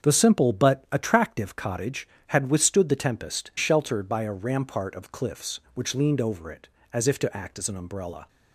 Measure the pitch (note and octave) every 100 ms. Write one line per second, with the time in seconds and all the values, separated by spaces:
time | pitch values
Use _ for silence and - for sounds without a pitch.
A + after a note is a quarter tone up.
0 | D3+ - A3+ G#3 B2+ G2 C#3 C3 _ -
1 | - A#3 A3 - G2 - G#2+ F2+ G2+ C3+
2 | - _ _ C#3+ C3 D3+ - G3+ D#3+ C3+
3 | C#3+ A2 - - - - - D#3 - A2
4 | F#2+ A2+ G#2+ G2 A#2+ C3+ C3 A2 F#2+ F#2
5 | - - A#2 - - - _ - - B2+
6 | D3 C#3 A2+ F#2+ D2+ - - _ _ A#2+
7 | A#2+ C3+ C3 G2+ F#2 - - F#2+ F2+ G2
8 | F2+ D2+ - _ _